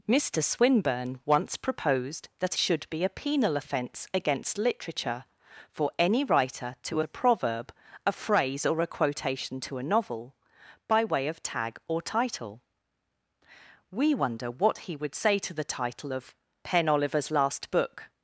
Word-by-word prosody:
Mister 235 - +3
Swinburne 140 - +3
once 150 0 +3
proposed 140 - -1
that 185 -2 -1
should 170 -4 +2
be 160 +3 -2
a 190 - +2
penal 260 - +1
offence 135 -3 -4
against 170 -1 0
literature 165 - -2 0.5
for 150 -2 0
any 210 +11 +4
writer 130 - +1
to 160 -2 -2
a - - -6
proverb, 120 - +1 0.4
a - - +4
phrase 135 +2 +1
or 165 +1 +2
a 170 - +1
quotation 135 -4 -2
to 130 +1 -6
a 125 - -5
novel, 135 - -1 0.5
by 220 0 +5
way 140 -10 0
of 165 +1 -5
tag 115 0 -3
or 165 0 -1
title. 145 - -3 1.3
We 285 +9 +3
wonder 120 - -2
what 200 - +1
he 165 - -5
would 150 -1 -5
say 210 -2 +4
to 185 - -5
the 155 -2 -4
title 125 +2 -4
of 130 -1 -6 0.3
'Pen 170 -3 +3
Oliver's' 145 0 +2
last 140 -3 +1
book! - - -1
150 Hz, 150 wpm, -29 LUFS, 130-195 Hz, 1.3 s, by